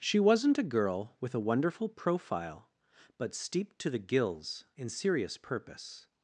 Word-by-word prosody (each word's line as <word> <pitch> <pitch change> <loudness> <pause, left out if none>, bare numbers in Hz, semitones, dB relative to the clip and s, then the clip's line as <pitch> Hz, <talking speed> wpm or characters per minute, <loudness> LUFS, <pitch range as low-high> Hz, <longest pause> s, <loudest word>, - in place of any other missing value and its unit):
She 210 - +4
wasn't 230 +8 +7
a 285 - +3
girl 105 - 0
with 125 -1 -5
a - - +1
wonderful 140 - +1
profile, 175 - -3 0.5
but - - -4
steeped 200 +4 -3
to 165 - -2
the 120 - -1
gills 100 -7 -1
in 125 - -7
serious 190 - 0
purpose. - - -9
135 Hz, 155 wpm, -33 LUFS, -, 0.5 s, wasn't